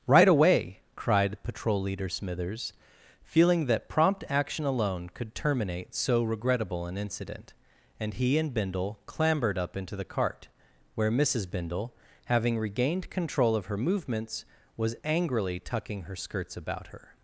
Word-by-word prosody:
"Right - - +10
away!" - - +6 0.2
cried 100 0 +2
Patrol 110 -3 -1
leader 95 0 -3
Smithers, 90 +4 -4 0.5
feeling 170 -2 +5
that 115 -3 +1
prompt 190 +6 +3
action 145 +1 0
alone 100 -10 -1
could 110 +4 -9
terminate 110 - -2
so 120 -2 +2
regrettable 110 -6 -1
an 90 +2 -6
incident, 105 -1 -7 0.5
and 110 -1 -4
he 130 +4 +3
and 160 -2 -1
Bindle 100 -2 -2
clambered 150 - +1
up 90 +1 -4
into 95 +1 -6
the 100 -1 -5
cart, - - -2 0.5
where 110 0 +2
Missus 130 -4 +2
Bindle, 90 +5 -5 0.3
having 120 -1 +2
regained 125 - -1
control 135 -10 +2
of 100 -4 -3
her 100 -1 -3
movements, 120 - -2 0.3
was 115 0 -1
angrily 125 - 0
tucking 105 -2 -5
her 95 +3 -9
skirts - - -6
about - - -6
her. - - -17
110 Hz, 145 wpm, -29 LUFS, 95-130 Hz, 0.5 s, Right